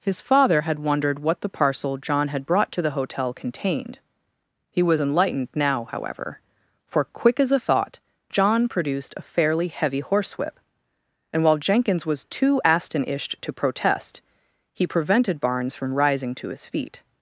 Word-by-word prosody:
His 195 -2 -2
father 265 - +5
had 155 -1 -2
wondered 145 -1 0
what 160 +3 -1
the 205 - -3
parcel 140 -4 0
John 145 +1 0
had 140 -1 -4
brought 190 +7 +2
to 175 - -2
the 150 -3 -2
hotel 130 -1 -3
contained. 145 +8 -4 0.7
He 180 - +1
was 165 -3 +4
enlightened 145 -2 +1
now, 140 -5 +1
however, 115 - -8 0.5
for - - +1
quick 235 +1 +2
as 275 -1 +3
a 275 - +5
thought - - 0 0.3
John 215 +4 +3
produced 145 - -3
a - - -9
fairly 165 +1 +1
heavy 145 -4 -2
horsewhip 200 +6 -2 0.7
and 160 0 +1
while 155 -1 +6
Jenkins 195 +1 +2
was 150 -4 -3
too 275 0 +2
aston 160 -3 +3
ished 140 +2 -4
to - - -5
protest, - - -1 0.5
he 180 - -1
prevented 180 0 +2
Barnes 125 +1 -1
from 130 0 -4
rising 135 -3 +2
to - - -9
his - - -9
feet. - - -7
155 Hz, 165 wpm, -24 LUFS, 140-190 Hz, 0.7 s, while